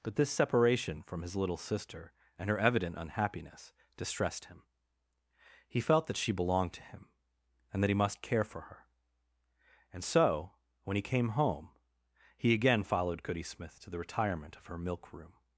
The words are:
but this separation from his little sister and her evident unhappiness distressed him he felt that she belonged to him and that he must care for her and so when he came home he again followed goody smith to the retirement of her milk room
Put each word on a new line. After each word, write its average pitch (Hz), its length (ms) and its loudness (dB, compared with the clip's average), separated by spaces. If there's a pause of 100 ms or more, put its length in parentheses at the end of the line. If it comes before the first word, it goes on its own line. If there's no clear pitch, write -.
but 110 120 -6
this 143 160 2
separation 120 720 4
from 87 180 -8
his 87 140 -8
little 92 220 0
sister 87 560 -6 (240)
and 98 120 -4
her 107 80 2
evident 98 400 2
unhappiness 82 760 -6 (240)
distressed - 480 -4
him - 180 -20 (1040)
he 120 140 -2
felt 156 260 2
that 104 80 -6
she - 160 -2
belonged 92 420 2
to - 100 -18
him - 260 -20 (640)
and 98 100 2
that 101 60 4
he 101 140 4
must - 180 -2
care 110 240 0
for - 160 -14
her - 260 -20 (1040)
and 90 100 -10
so 90 540 2 (280)
when 98 120 -2
he 101 60 2
came 120 380 0
home 82 360 -2 (600)
he 117 160 4
again 113 320 4
followed 90 380 0
goody 85 200 -4
smith - 380 -14
to - 80 -18
the 87 100 -6
retirement 85 560 -2
of - 120 -20
her 87 100 -8
milk 85 340 -6
room 80 220 -16 (240)